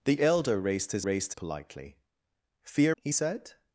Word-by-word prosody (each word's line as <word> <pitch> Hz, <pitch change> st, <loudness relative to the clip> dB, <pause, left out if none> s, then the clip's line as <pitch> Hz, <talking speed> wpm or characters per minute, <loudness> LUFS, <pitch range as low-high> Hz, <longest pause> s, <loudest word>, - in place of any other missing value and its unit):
The 140 Hz, +1 st, +2 dB
elder 155 Hz, -, +4 dB
raised 95 Hz, +1 st, -2 dB
his 100 Hz, -2 st, -2 dB
raised 95 Hz, 0 st, -2 dB
politely. 75 Hz, -5 st, -10 dB, 0.7 s
"Fear?" 155 Hz, +2 st, +3 dB
he 145 Hz, -, -5 dB
said. 155 Hz, -, -1 dB
100 Hz, 145 wpm, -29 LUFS, 95-150 Hz, 0.7 s, elder